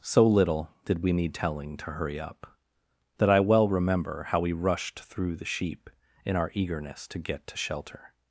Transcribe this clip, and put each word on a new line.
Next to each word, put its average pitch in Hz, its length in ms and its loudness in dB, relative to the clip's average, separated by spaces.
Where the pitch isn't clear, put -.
So - 220 4
little 82 460 4
did 87 180 0
we 90 100 2
need 85 220 -2
telling 73 420 -6
to 80 140 -10
hurry 76 280 -6
up, - 360 -14
that 101 100 4
I 98 100 8
well 107 300 6
remember 90 600 0
how 95 100 2
we 87 120 0
rushed 85 500 -2
through 90 340 -4
the - 100 -12
sheep - 460 -6
in 98 100 -2
our 85 200 0
eagerness 80 540 -4
to - 100 -8
get 78 260 -8
to - 120 -14
shelter. - 560 -10